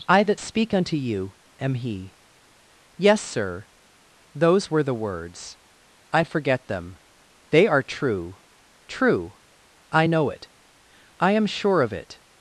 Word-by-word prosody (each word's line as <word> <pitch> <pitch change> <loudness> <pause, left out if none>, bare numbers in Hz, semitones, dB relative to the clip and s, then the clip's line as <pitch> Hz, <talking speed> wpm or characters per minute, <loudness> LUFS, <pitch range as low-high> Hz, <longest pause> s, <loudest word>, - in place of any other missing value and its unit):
'I 190 +3 +7
that 210 -1 -1
speak 225 -1 -2
unto 180 -4 +1
you 105 -9 -5 0.2
am 135 0 -2
He!' 105 -8 -8 0.8
Yes, 205 +3 +6
sir, 95 - -6 0.7
those 170 +4 +3
were 155 -1 +2
the 135 -2 -2
words! 90 -6 -9 0.6
I 160 +2 +5
forget 140 -6 -2
them. 90 -1 -8 0.5
They - - +7
are - - +3
true, 90 0 -4 0.5
True! - - 0 0.6
I 160 +1 +5
know 160 -3 +2
it! - - -12 0.7
I 175 +3 +4
am 215 0 +3
sure 195 -1 +1
of 120 - +1
it 100 - -12
145 Hz, 135 wpm, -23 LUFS, -, 0.8 s, I